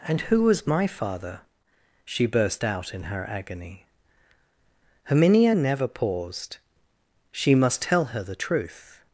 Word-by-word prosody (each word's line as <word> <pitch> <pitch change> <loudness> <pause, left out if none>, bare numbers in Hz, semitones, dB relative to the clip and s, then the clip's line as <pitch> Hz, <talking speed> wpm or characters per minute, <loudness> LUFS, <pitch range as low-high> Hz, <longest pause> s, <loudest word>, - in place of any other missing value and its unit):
"And 160 0 -1
who 225 0 +2
was 215 -5 +3
my 160 +7 +1
father?" 100 - -8 0.6
she 120 - -1
burst 110 -4 0
out 95 -6 -4
in 95 - -10
her 100 -2 -7
agony. 95 -2 -11 1.2
Herminia 205 +10 +5
never 135 - 0
paused. 90 0 -6 0.7
She 140 - +3
must 130 -1 +3
tell 175 -3 +2
her 115 -5 -7
the 95 0 -11
truth. - - -6
120 Hz, 130 wpm, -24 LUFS, 95-160 Hz, 1.2 s, Herminia